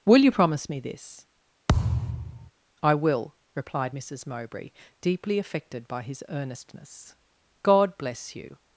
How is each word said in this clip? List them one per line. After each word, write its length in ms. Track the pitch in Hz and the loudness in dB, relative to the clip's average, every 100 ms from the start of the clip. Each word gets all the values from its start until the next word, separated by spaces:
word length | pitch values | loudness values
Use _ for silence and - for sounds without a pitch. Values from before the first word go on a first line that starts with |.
Will 160 | - 247 | 8 8
you 100 | 277 | 8
promise 360 | 233 170 151 - | 4 2 0 -6
me 120 | 139 | -8
this?" 480 | 127 - - - _ _ _ _ - - - - - - - - - _ _ _ | -8 -12 -16 -20 _ _ _ _ 0 2 2 -2 -2 -8 -10 -14 -20 _ _ _
"I 100 | 151 | 2
will," 400 | 151 156 127 131 _ _ - | 4 2 0 -4 _ _ -10
replied 400 | - 147 131 | -6 -4 -4
Missus 340 | 135 - 139 - | -6 -12 -14 -10
Mowbray, 440 | 120 117 101 - _ - _ | -10 -10 -12 -14 _ -20 _
deeply 400 | 180 185 208 202 | -4 -2 -2 -4
affected 480 | 196 156 _ 123 117 | -2 -8 _ -12 -8
by 140 | 123 | -8
his 240 | 113 139 - | -8 -12 -8
earnestness 880 | 147 135 - - - 147 - - _ _ _ _ _ | -8 -8 -10 -16 -20 -20 -20 -20 _ _ _ _ _
"God 360 | - 196 196 - | 4 6 4 -2
bless 360 | 135 117 - | -8 -8 -14
you!" 240 | - 69 - _ | -14 -16 -20 _